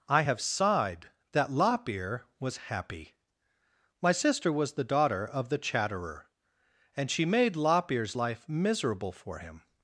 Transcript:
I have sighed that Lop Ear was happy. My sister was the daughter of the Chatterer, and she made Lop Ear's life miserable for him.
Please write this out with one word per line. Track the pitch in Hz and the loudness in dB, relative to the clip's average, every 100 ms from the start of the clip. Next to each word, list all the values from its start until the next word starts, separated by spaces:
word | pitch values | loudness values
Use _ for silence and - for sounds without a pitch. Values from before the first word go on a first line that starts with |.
| - | 4
I | 147 | 2
have | 151 123 | 4 0
sighed | - - 196 190 104 85 - _ _ | -2 2 2 4 0 -4 -16 _ _
that | 151 143 | 0 0
Lop | 135 202 240 - | 2 2 2 -4
Ear | 98 92 123 - _ | -6 -4 -8 -10 _
was | 131 - | -8 -6
happy. | - 104 - 85 76 _ _ _ _ _ _ _ _ _ | -6 -6 -6 -12 -14 _ _ _ _ _ _ _ _ _
My | 175 | 2
sister | 175 302 277 180 | 4 2 2 0
was | 147 147 | 0 0
the | - | -2
daughter | 123 139 151 95 107 | 0 2 2 0 -2
of | 139 123 | -4 -2
the | 147 | -4
Chatterer, | - 123 104 95 85 78 - _ _ _ _ _ _ - | 0 -2 0 -4 -8 -10 -18 _ _ _ _ _ _ -6
and | 135 | -4
she | - | 0
made | 165 226 240 160 | 2 2 2 2
Lop | 151 175 170 | 4 2 2
Ear's | 127 107 | -2 -2
life | 127 120 113 - | -2 -2 -4 -6
miserable | 156 196 220 131 101 98 | -2 0 0 -2 -2 -6
for | - 104 78 | -8 -12 -12
him. | 82 80 _ _ | -12 -16 _ _